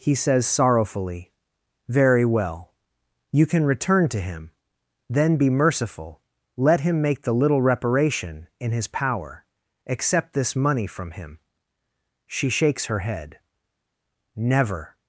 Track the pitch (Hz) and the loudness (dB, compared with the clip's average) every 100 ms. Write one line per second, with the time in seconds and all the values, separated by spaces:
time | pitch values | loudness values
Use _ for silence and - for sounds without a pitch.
0 | - 139 - 131 120 - 127 117 104 104 | 0 0 2 2 2 2 4 4 2 -4
1 | 92 87 90 _ _ _ _ _ - 127 | -6 -8 -14 _ _ _ _ _ -4 2
2 | 135 123 120 113 90 82 - _ _ _ | 4 4 4 2 0 -6 -14 _ _ _
3 | _ _ _ 139 156 170 147 135 - 190 | _ _ _ 2 4 2 0 0 2 2
4 | 160 110 90 82 80 _ _ _ _ _ | 2 -2 -6 -10 -14 _ _ _ _ _
5 | _ 123 160 156 135 131 156 - 113 - | _ 0 2 4 2 4 2 0 -6 -8
6 | 80 80 _ _ _ - 135 165 156 165 | -16 -16 _ _ _ 0 2 2 2 0
7 | 147 143 - 117 147 143 131 123 120 131 | 0 -2 0 2 2 4 2 2 0 2
8 | 156 - 87 80 82 _ 120 117 107 - | 0 -2 -8 -12 -16 _ -4 -4 -4 -4
9 | 135 113 73 - _ _ _ _ - 127 | -4 -4 -8 -16 _ _ _ _ -8 -6
10 | - 175 - 143 127 131 143 135 101 - | -2 -2 -2 -4 -2 -2 0 0 -4 -8
11 | 87 87 78 76 _ _ _ _ _ _ | -12 -12 -14 -16 _ _ _ _ _ _
12 | _ _ _ - 135 - 156 139 - 107 | _ _ _ -4 -4 0 0 0 -4 -4
13 | 101 92 76 - _ _ _ _ _ _ | -4 -6 -10 -18 _ _ _ _ _ _
14 | _ _ _ 107 117 135 117 87 76 _ | _ _ _ -6 0 0 0 -4 -10 _